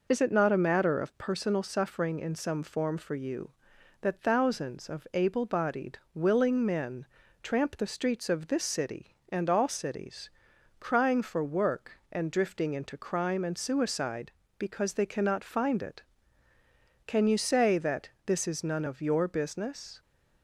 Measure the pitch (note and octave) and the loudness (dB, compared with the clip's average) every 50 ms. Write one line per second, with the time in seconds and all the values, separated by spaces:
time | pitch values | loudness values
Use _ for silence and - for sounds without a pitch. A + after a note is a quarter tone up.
0 | _ _ C4 - C4 - G#3 G#3+ G3+ G#3 G#3 F#3 F3 E3 E3+ F#3 F#3+ F3 D3 - | _ _ 2 2 2 4 4 4 6 6 4 4 4 4 4 4 4 4 2 2
1 | - - _ _ - - F#3+ - - G#3+ G#3 G3 F#3+ - - G3+ F#3+ - - - | -2 -6 _ _ -6 -4 -4 -2 0 0 0 0 -2 -2 -2 -2 -2 -2 -2 -2
2 | E3+ E3 D#3+ D#3 - E3 D#3+ - - E3+ D#3+ D3+ D3 - - D#3+ D#3 D#3 D#3 E3 | -2 -2 -2 -4 -4 -4 -6 -4 -4 -4 -2 -2 -4 -4 -4 -2 -2 -2 -2 -4
3 | - - D3+ C3+ C3 C3 B2+ A#2+ - - _ _ _ - - - - - _ _ | -6 -6 -6 -6 -4 -6 -6 -6 -8 -12 _ _ _ -20 -20 -20 -20 -20 _ _
4 | - G3 F#3+ _ - A3+ A3+ B3 C4 C4 A#3 - D#3 B2+ B2 - - - D#3 D#3 | -4 -4 -4 _ 0 2 2 4 2 2 0 -2 -6 -8 -8 -10 -10 -10 -10 -10
5 | - - - F3+ F3+ G3 F#3 A#3+ A#3+ A3 - F3 E3 D3+ - C3+ - - - - | -10 -4 0 2 2 2 2 0 -2 0 0 0 0 -2 -4 -6 -8 -10 -12 -16
6 | _ _ _ D#3+ E3 F#3+ G#3+ A#3+ B3+ B3 B3+ B3+ A#3+ G#3 F3 D#3+ C#3 B2 B2+ B2+ | _ _ _ 0 2 4 4 6 4 4 4 2 2 2 2 0 -2 -4 -6 -10
7 | C3 _ _ _ _ _ _ _ - - A#3 A#3 C#4+ C#4+ - - G#3 - - - | -12 _ _ _ _ _ _ _ -6 -2 0 2 0 0 -2 -4 -4 -4 -2 -2
8 | - B3+ A#3+ - - - F3 D#3 D#3+ - C4+ D#4+ - - - - C#3+ B2+ - - | 0 0 0 0 0 -2 -2 -2 0 -2 -2 -2 -2 -2 -2 -2 -2 -4 -6 -12
9 | - - _ _ _ _ - F3 F3 E3 F3 G3+ B3+ C#4+ - - - C#3+ A#2+ - | -14 -18 _ _ _ _ -4 -2 2 2 4 4 2 0 -2 -6 -6 -6 -8 -8
10 | - - - - - - _ _ _ _ _ _ _ _ _ _ - - B3+ A#3 | -12 -12 -14 -16 -16 -18 _ _ _ _ _ _ _ _ _ _ -4 0 2 4
11 | B3+ C4 B3+ B3+ A3+ - - E3+ D3+ C#3+ D3 F3+ G#3 F3 B2 - _ - - _ | 4 4 2 2 0 0 -2 -2 -2 0 0 2 2 2 0 -2 _ -20 -20 _
12 | _ _ - F3 E3 D#3+ - F#3 F#3+ F#3 - - E3 D3+ C#3+ C#3 C#3+ - - - | _ _ -4 -4 -4 0 2 0 0 0 0 -2 -2 -2 -2 -4 -6 -8 -12 -14
13 | - - - F3 F3 F3+ F#3 F#3+ F3+ F3 F3 - - - C4 C#4+ B3+ - - - | -8 -4 -2 0 0 0 0 0 -2 -2 -4 -4 -2 -2 0 0 0 0 0 -4
14 | C#3+ B2 A#2 A#2 B2 - _ _ _ _ _ _ G#3 G3 - - G3+ G3 - - | -4 -4 -4 -6 -10 -12 _ _ _ _ _ _ -6 -6 -2 -2 -4 -2 0 0
15 | G3+ - - G#3+ G3+ G3+ G3 G3 - - - A3+ A#3+ C#4 C4+ F#3 G2+ - - - | -2 0 0 0 2 2 2 0 -4 -4 -2 -2 0 0 0 0 -2 -6 -12 -16
16 | - _ _ _ _ _ _ _ _ _ _ _ _ _ _ _ _ _ _ _ | -20 _ _ _ _ _ _ _ _ _ _ _ _ _ _ _ _ _ _ _
17 | _ - - A3 G#3+ G#3+ A3 G#3 - - C4+ B3+ A#3+ G#3+ F#3+ E3+ D#3 D#3 C#3 C3+ | _ 0 2 4 6 6 4 2 2 2 4 6 6 6 4 4 2 0 -2 -2
18 | - - _ _ _ - F#3+ E3+ - F3 D#3+ - - D#3+ D#3 D#3 D3+ C#3+ C3 - | -6 -12 _ _ _ 0 0 0 0 -4 -4 -2 -2 -2 -2 -2 -2 -4 -4 -2
19 | D#3 D3+ D3+ D#3 F3 F3+ - D#3+ D3 D3 - - G3+ B3+ C#4+ - - - - - | 0 2 2 2 2 2 0 -2 -2 -2 -4 -6 -6 -6 -6 -10 -16 -16 -18 -20
20 | _ _ _ _ _ _ _ _ | _ _ _ _ _ _ _ _